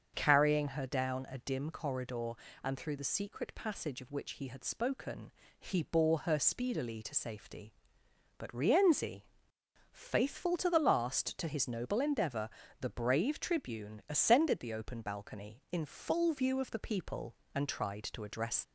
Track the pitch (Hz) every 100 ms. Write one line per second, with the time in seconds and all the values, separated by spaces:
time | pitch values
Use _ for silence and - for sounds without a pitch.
0 | _ - - 143 151 151 147 131 131 131
1 | 131 131 135 127 - 131 147 - 147 131
2 | 123 123 117 117 - - 135 135 - 143
3 | 139 - 202 - - - 220 202 151 123
4 | 123 143 - - 131 123 - - 247 269
5 | - 117 110 _ - _ - 185 - 165
6 | 160 160 175 151 - - 247 190 120 113
7 | - - - 107 - 104 107 _ _ _
8 | _ _ _ _ - 120 160 320 392 294
9 | 104 98 _ _ _ _ _ _ _ -
10 | - - 269 - 349 359 349 330 285 135
11 | 120 - - - 160 135 - 117 123 214
12 | 294 277 160 117 110 - - - 123 -
13 | 120 139 233 302 - 330 - 110 104 107
14 | - 143 - 254 311 208 120 110 - 117
15 | 107 101 - 104 104 107 _ 175 151 -
16 | - 339 339 294 262 262 262 - - 202
17 | - 113 113 - _ 139 139 - 101 104
18 | - - 104 - 113 - -